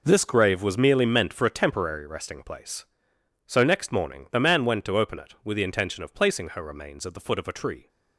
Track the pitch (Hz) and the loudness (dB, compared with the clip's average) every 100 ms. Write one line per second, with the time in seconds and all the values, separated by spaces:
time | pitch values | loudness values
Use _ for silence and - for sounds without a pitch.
0 | 147 190 - 117 107 92 101 95 135 135 | 6 4 4 4 6 4 0 2 4 4
1 | 117 120 92 - 117 - 185 107 85 78 | 4 2 0 0 -2 2 0 0 -4 -6
2 | 73 78 - - - - - - - _ | -10 -12 -10 -14 -14 -14 -12 -14 -14 _
3 | _ _ _ _ _ 127 135 196 - 101 | _ _ _ _ _ 4 4 2 0 -2
4 | 78 67 67 120 151 175 120 107 - 98 | -4 -8 -4 0 2 2 2 -2 0 0
5 | 107 82 - - 104 104 92 95 95 - | 0 -4 -14 -14 -6 -2 -2 -2 -4 -6
6 | 80 - 202 - 85 - 78 73 73 71 | -12 -2 0 0 -8 -10 -12 -12 -14 -12
7 | 92 85 - 104 87 - 131 82 _ _ | -12 -10 -4 -4 -4 -6 -8 -8 _ _
8 | _ | _